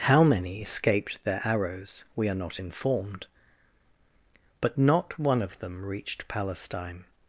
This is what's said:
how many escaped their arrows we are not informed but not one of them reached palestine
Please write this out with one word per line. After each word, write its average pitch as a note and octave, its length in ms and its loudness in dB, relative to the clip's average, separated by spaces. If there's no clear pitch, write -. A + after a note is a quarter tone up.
how C#3+ 180 8
many G2+ 400 2
escaped - 600 0
their G2 180 -2
arrows G2 640 -4
we G#2+ 140 2
are F#2+ 60 0
not F#2 260 -6
informed G2+ 680 -4
but C3 180 0
not D3 440 4
one C3+ 200 2
of F#2 200 -6
them F2+ 240 -8
reached - 420 -8
palestine F2+ 800 -6